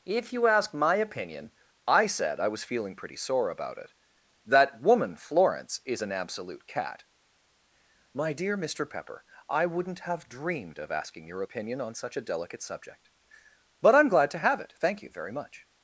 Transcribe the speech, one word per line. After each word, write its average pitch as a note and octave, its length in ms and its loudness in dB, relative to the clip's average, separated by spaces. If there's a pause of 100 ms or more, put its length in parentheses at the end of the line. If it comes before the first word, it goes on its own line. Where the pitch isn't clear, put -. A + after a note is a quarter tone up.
"If A#3 280 -4
you A#3 140 2
ask G#3+ 260 4
my D#3 220 4
opinion," F2+ 560 -6 (360)
I F3+ 200 4
said D2+ 320 -2
I F#2 80 2
was G#2+ 160 -2
feeling G#2 320 -4
pretty D#2 200 -14
sore A#2+ 360 0
about C#2 260 -8
it - 160 -16 (500)
"that C3 380 6
woman D3+ 340 4
Florence C3+ 680 2
is A#2 160 -4
an G2+ 100 -4
absolute F#2 540 -6
cat." - 400 -6 (1040)
"My D3+ 220 -2
dear F#3+ 240 -4
Mister D#3+ 300 -4
Pepper, - 380 -12 (220)
I D#3+ 200 2
wouldn't F3 320 -4
have F3 280 -6
dreamed B2 520 -8
of D2+ 100 -10
asking D#2 380 -6
your F2+ 160 -8
opinion A#2 400 -6
on A2+ 120 -8
such - 220 -10
a A#2+ 80 -4
delicate F2 380 -6
subject. - 480 -14 (720)
But G#3+ 120 8
I'm D4 140 8
glad D#3+ 240 4
to E3+ 140 -6
have B3 160 2
it. - 180 -16
Thank G3+ 220 0
you - 80 -16
very F2+ 240 -10
much. - 340 -12 (160)